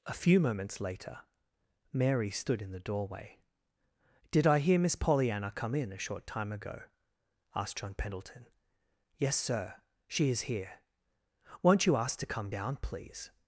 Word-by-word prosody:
A - - -6
few 180 +2 +6
moments 105 - -1
later 95 -1 -8 0.7
Mary 130 -5 +2
stood 115 +3 -1
in 95 -2 -10
the 95 - -9
doorway. 100 0 -7 0.9
"Did 155 +1 +5
I 150 -1 +7
hear 180 +5 +5
Miss 175 -1 +3
Pollyanna 120 -10 +1
come 115 +4 -4
in 140 -9 -2
a 95 - -12
short - - -6
time 105 -1 -5
ago?" 105 -1 -9 0.7
asked - - -4
John 100 -1 -7
Pendleton. 105 +5 -9 0.7
"Yes, - - +3
sir. - - -2 0.3
She 150 -4 +2
is 120 -3 +2
here." 105 -8 -6 0.8
"Won't 190 +2 +7
you 180 - +6
ask 115 +4 0
to - - -3
come 105 -4 -5
down, 100 +8 -4
please." - - -10
115 Hz, 155 wpm, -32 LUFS, 100-145 Hz, 0.9 s, I